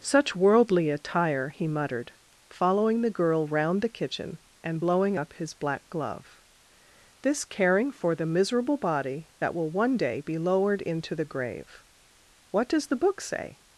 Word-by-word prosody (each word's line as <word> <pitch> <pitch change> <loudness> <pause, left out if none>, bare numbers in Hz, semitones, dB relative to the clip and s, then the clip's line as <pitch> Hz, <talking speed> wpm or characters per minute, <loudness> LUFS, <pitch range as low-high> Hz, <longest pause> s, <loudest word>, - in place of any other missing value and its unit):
"Such 280 -7 +4
worldly 195 -3 +6
attire!" 145 -2 0
he 165 +2 -5
muttered, 145 -6 -4 0.4
following 210 +5 +2
the 235 -1 +1
girl 165 -5 +2
round 155 +7 +1
the - - +3
kitchen 175 - -7 0.2
and 165 0 -4
blowing 180 +3 +2
up 150 -4 -4
his 160 -2 -8
black 145 -2 -4
glove. - - -8 0.8
"This 285 +2 +1
caring 195 +7 +2
for 170 -8 -1
the 165 - -3
miserable 240 - +2
body 150 - -3
that - - -1
will 165 -2 -2
one 230 +9 +2
day 180 - -1
be 160 +2 -5
lowered 190 +4 +2
into 165 +1 -4
the 160 -1 -2
grave! 130 -5 -8 0.7
What 215 +5 +1
does 305 -3 0
the 280 - 0
Book 390 +8 +1
say? - - -7
175 Hz, 160 wpm, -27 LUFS, 155-215 Hz, 0.8 s, worldly